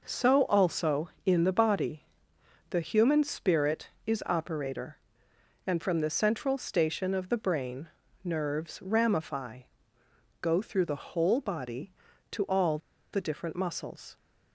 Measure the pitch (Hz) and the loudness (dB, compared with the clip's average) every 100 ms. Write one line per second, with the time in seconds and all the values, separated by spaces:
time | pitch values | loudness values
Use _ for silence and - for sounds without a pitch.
0 | - - 262 277 - 202 180 - 160 143 | -12 0 4 4 4 4 4 2 0 0
1 | 170 _ - 180 175 185 226 196 131 151 | -4 _ 0 4 4 4 2 2 -2 -6
2 | _ _ _ _ _ _ _ 175 165 214 | _ _ _ _ _ _ _ -4 0 2
3 | 240 302 294 - - 160 147 160 - _ | 4 4 2 0 2 2 2 -2 -8 _
4 | - 226 - 175 160 156 139 131 127 - | -4 -2 0 -2 -2 -4 -4 -6 -10 -14
5 | _ _ _ _ _ _ - 170 196 170 | _ _ _ _ _ _ -4 -2 0 0
6 | 151 - 214 220 269 269 - 185 160 - | 0 0 0 0 -2 -2 0 0 2 0
7 | 185 190 185 233 196 160 127 123 160 _ | -2 -2 -2 -2 0 0 -2 -8 -12 _
8 | _ _ 180 160 147 147 165 - 190 220 | _ _ -4 -2 0 -2 -6 -12 -2 0
9 | 233 175 - 139 123 123 - _ _ _ | 2 0 -2 -8 -8 -14 -20 _ _ _
10 | _ _ _ _ 165 170 226 196 170 143 | _ _ _ _ 0 0 0 -2 0 -4
11 | - 175 165 254 220 165 123 120 180 _ | -4 0 2 2 0 -4 -6 -8 -10 _
12 | _ _ _ - - 190 175 151 _ _ | _ _ _ -6 0 2 2 0 _ _
13 | _ 202 170 147 170 170 185 - 135 - | _ -4 -4 -6 -6 -4 -4 -4 -10 -12
14 | - - _ _ _ | -18 -20 _ _ _